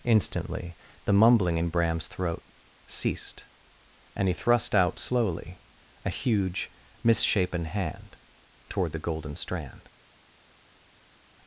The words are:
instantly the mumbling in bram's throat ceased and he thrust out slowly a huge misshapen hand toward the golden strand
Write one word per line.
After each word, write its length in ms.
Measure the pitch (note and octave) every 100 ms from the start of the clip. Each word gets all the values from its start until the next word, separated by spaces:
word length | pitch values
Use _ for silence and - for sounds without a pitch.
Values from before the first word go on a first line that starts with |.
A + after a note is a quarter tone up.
instantly 720 | A#2+ A2 - F2 E2+ D#2+ E2 - - -
the 80 | -
mumbling 440 | G2+ A2+ A#2 F2+ E2
in 120 | E2+
bram's 380 | E2+ E2 E2 -
throat 360 | - F2+ E2+ - - - _ -
ceased 580 | - A#2 - - - - _ - _ _ - -
and 120 | - F#2+
he 60 |
thrust 420 | F2 - A#2+ -
out 240 | G2+ F2+ -
slowly 640 | - B2 A2 - - F#2 - - - - -
a 40 |
huge 640 | - B2 G#2+ F#2 F2+ - - - -
misshapen 640 | A#2 A2+ - G#2 F2+ F2 D#2+
hand 520 | G2+ E2+ - - - - - _ - -
toward 240 | - E2+
the 60 | D#2+
golden 360 | E2+ D#2+ D2+
strand 480 | C#2+ - F2+ C#2+ F#2+ - _ _ - _ _ _ _ _ _ _ _ _ _ _ _